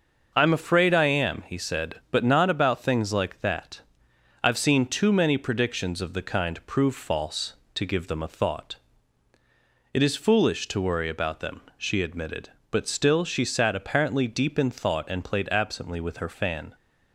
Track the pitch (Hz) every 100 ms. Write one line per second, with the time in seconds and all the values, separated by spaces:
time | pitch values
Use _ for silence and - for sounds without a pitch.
0 | _ _ _ 131 156 160 - 175 180 170
1 | 147 143 113 - - 90 - 82 80 -
2 | _ 123 120 147 185 151 139 120 - 120
3 | 104 104 92 - 107 82 - - _ _
4 | _ _ _ _ 120 120 147 139 127 -
5 | 208 196 160 135 - 113 120 - 90 87
6 | 87 92 - 101 85 82 - - 139 -
7 | - 78 76 - - - _ - 92 95
8 | 82 80 80 - 95 73 - - _ _
9 | _ _ _ _ _ _ _ _ _ 135
10 | 143 - - 226 143 - - 104 92 85
11 | 80 80 80 78 - - - _ - 101
12 | 85 85 80 80 - _ _ 107 - -
13 | 147 160 175 - 120 - 113 98 - 143
14 | 147 135 123 110 143 151 131 - 101 78
15 | - 92 - 101 92 101 107 - - 85
16 | 85 - 82 - 95 80 82 _ _ _
17 | _